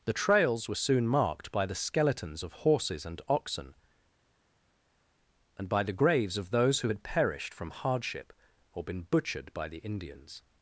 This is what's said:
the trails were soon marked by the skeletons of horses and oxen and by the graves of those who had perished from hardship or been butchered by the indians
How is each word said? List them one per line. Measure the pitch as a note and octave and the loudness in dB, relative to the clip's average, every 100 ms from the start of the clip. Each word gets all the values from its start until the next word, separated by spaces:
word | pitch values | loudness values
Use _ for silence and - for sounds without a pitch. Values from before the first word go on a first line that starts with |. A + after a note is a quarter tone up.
the | - | -2
trails | - - G#3 D#3 A#2 - | 0 4 6 6 2 -2
were | G#2 - | -4 2
soon | C3 A#2 | 2 4
marked | C#3 G2 D2+ - | 4 2 0 -4
by | G#2+ G2 | -2 0
the | |
skeletons | F#2+ - D#3+ D3 B2+ E2 D2+ | -2 -2 2 2 0 -6 -8
of | F2 - | -10 0
horses | D#3 D3+ - D#2 | 2 4 2 -6
and | E2+ E2 - | -6 -10 -2
oxen | D3 - - C2+ - _ _ _ _ _ _ _ _ _ _ _ _ _ _ _ _ _ - | -2 0 -10 -10 -20 _ _ _ _ _ _ _ _ _ _ _ _ _ _ _ _ _ -12
and | F#2+ | 0
by | G2+ | 0
the | G2+ | 0
graves | F#2+ D3 D#3 G2+ G2+ | 2 4 4 0 -4
of | F#2 | 0
those | A#2+ B2+ C3+ | 2 4 2
who | A#2 | 0
had | G#2+ | -4
perished | - F3 B2 D2 - | -2 0 0 0 -10
from | - E2 | -8 -10
hardship | - C3+ B2+ - - - - _ _ _ | -4 -2 -2 -4 -8 -12 -20 _ _ _
or | F2+ | -10
been | D#2+ F2+ | -6 -8
butchered | F2 D#3+ - - C2+ | 0 0 0 -8 -8
by | - D#2 | -8 -8
the | D#2+ | -8
indians | - G#2 D#2+ C#2 C#2 - _ _ | -6 -6 -6 -14 -18 -20 _ _